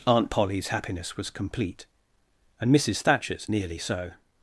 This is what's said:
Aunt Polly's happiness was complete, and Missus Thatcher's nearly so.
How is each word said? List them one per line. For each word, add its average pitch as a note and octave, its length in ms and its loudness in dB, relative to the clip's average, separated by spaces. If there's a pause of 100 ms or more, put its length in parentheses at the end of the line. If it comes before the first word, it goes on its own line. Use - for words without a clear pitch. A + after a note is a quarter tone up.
Aunt A#2 240 4
Polly's G2 380 0
happiness G2 460 -6
was G2+ 140 -6
complete, - 560 -6 (720)
and A#2+ 120 4
Missus C#3 320 4
Thatcher's - 480 0
nearly F2+ 300 -2
so. F2+ 340 -6 (300)